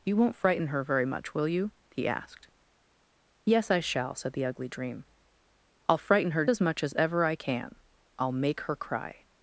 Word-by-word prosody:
"You 195 +1 0
won't 235 +1 +5
frighten 180 -4 +2
her 140 -1 -1
very 135 -2 +2
much, 130 - -5
will 150 0 +1
you?" 185 +6 0 0.2
he - - -1
asked. - - -5 1.0
"Yes, 225 0 +4
I 180 - +6
shall!" 130 -6 -2
said 130 - -5
the 135 -1 -2
ugly 130 0 -4
dream. 125 -1 -8 0.8
"I'll - - +6
frighten 200 +2 +4
her 160 -1 +2
as 235 -4 +4
much 165 -3 +2
as 145 -1 -1
ever 170 +2 +3
I 160 0 +2
can; 130 -6 -5 0.4
I'll 130 0 0
make 140 +3 0
her - - -3
cry." - - -7
155 Hz, 190 wpm, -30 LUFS, 130-180 Hz, 1.0 s, I